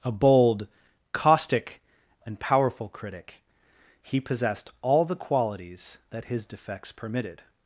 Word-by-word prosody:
A 125 Hz, -, -3 dB
bold, 120 Hz, -3 st, +5 dB, 0.5 s
caustic, 155 Hz, -6 st, +3 dB, 0.5 s
and 105 Hz, -3 st, -11 dB
powerful 130 Hz, -5 st, +1 dB
critic, 95 Hz, -4 st, -14 dB, 0.6 s
he 135 Hz, -, -2 dB
possessed 125 Hz, -5 st, -3 dB
all 140 Hz, +7 st, +4 dB
the 185 Hz, +2 st, -4 dB
qualities 105 Hz, -, -3 dB
that 115 Hz, +1 st, -10 dB
his 120 Hz, -3 st, -5 dB
defects 100 Hz, -2 st, -11 dB
permitted. 120 Hz, +2 st, -7 dB
120 Hz, 120 wpm, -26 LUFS, 105-135 Hz, 0.6 s, bold